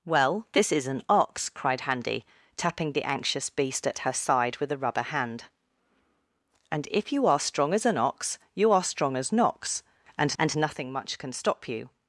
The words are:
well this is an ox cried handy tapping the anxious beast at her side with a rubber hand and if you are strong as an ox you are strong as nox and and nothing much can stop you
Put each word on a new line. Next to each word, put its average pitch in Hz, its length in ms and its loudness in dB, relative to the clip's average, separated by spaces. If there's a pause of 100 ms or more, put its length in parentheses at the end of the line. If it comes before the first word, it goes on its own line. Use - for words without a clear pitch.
well 160 480 2
this 208 180 4
is 143 160 2
an 135 200 -4
ox - 400 2
cried 131 340 -2
handy 117 440 -4 (320)
tapping 160 360 -2
the 147 100 -2
anxious 135 480 -4
beast 135 340 -2
at - 140 -2
her 131 140 -2
side 123 440 0
with 143 140 -4
a 147 60 -4
rubber 123 260 -2
hand 120 420 -4 (1300)
and 151 180 -4
if - 220 -2
you 277 160 2
are 151 120 6
strong 147 320 0
as 214 140 0
an 214 120 4
ox - 420 -2 (160)
you 214 160 4
are 185 120 6
strong 139 320 0
as 131 160 -2
nox - 520 0 (340)
and 147 200 0
and 156 180 2
nothing 151 360 -2
much - 260 -8
can 131 140 -10
stop - 380 -4
you 120 200 -8 (180)